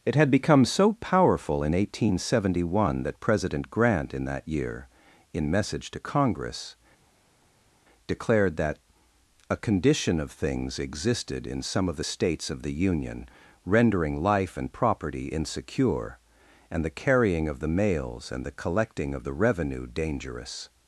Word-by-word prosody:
It - - 0
had 150 -2 +6
become 140 -1 +7
so 200 - +5
powerful 185 - +3
in 75 +3 +1
eighteen 105 +1 +1
seventy 90 -4 0
one 65 -12 +1
that - - -6
President 70 -3 0
Grant 110 - +2
in 65 0 -4
that 70 +1 -6
year, 65 -4 -5 0.4
in 75 -3 -2
message - - -2
to - - -9
Congress, 100 - -2 1.3
declared 105 -5 +1
that 75 -3 -1 0.7
"a - - +1
condition 105 - +2
of 70 -3 -6
things 65 -1 -4
existed 70 - -3
in 65 -1 -6
some 95 +7 -1
of 85 - -4
the - - -5
States - - -2
of 65 - -8
the 70 - -4
Union 70 -7 -2 0.4
rendering 90 -8 +3
life 100 0 +2
and 65 -2 -6
property 70 -2 -1
insecure, 80 -2 -2 0.5
and 80 -1 -2
the 80 0 -6
carrying 110 - +3
of 75 -4 -6
the 75 - -4
mails 80 - -1
and 65 0 -7
the - - -8
collecting 70 - -3
of 65 -3 -9
the 70 - -5
revenue 65 -2 0
dangerous." 65 -3 -7
80 Hz, 150 wpm, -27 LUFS, 70-105 Hz, 1.3 s, become